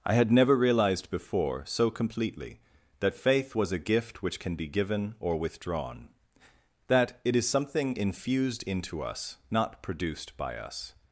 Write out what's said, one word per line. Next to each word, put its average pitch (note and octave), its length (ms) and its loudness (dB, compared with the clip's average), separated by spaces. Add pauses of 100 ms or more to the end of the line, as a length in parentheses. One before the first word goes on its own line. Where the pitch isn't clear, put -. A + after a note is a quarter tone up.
I - 80 2
had A#2 180 4
never B2+ 240 6
realized A#2 560 2
before' D2+ 540 -2
so A#2 260 0
completely A2+ 680 -4 (420)
that G2 140 0
faith C3+ 400 0
was G2+ 180 0
a F2+ 80 0
gift A2+ 420 0
which - 180 -2
can F2 160 -4
be D#2 120 -6
given G#2 520 -2
or E2+ 180 0
withdrawn; D2 720 -6 (800)
that B2+ 360 2
it B2 120 2
is A#2 140 4
something C#3 480 0
infused B2 680 -2
into F2 380 -4
us, - 360 -8 (120)
not - 320 -2
produced E2 560 -6
by B1+ 180 -6
us. - 380 -12 (180)